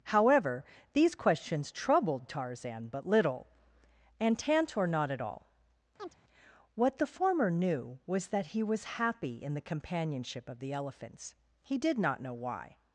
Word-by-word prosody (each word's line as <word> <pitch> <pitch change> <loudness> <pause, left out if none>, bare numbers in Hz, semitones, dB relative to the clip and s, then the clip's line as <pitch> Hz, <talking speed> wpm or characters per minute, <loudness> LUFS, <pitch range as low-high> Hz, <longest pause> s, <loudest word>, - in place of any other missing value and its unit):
However, 215 - +5 0.3
these 320 +4 +6
questions 165 -7 +1
troubled 155 - +2
Tarzan 125 -5 -7
but 135 +7 -9
little, 205 -10 +3 0.7
and 225 +1 +3
Tantor 305 - +2
not 155 -4 +1
at 135 -1 -4
all. - - -8 1.3
What 255 +3 +3
the 300 - +1
former 335 - +2
knew 160 -8 -1
was 185 +1 -2
that 200 -3 -1
he 220 0 -2
was 220 -1 -1
happy 230 - -2
in 145 +1 -4
the 145 - -5
companionship 155 -7 -5
of 120 - -12
the 135 +2 -7
elephants. 140 -1 -9 0.3
He 275 0 -2
did 320 -1 +1
not 135 -10 +1
know 130 -1 -8
why. 120 0 -8
170 Hz, 150 wpm, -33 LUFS, -, 1.3 s, these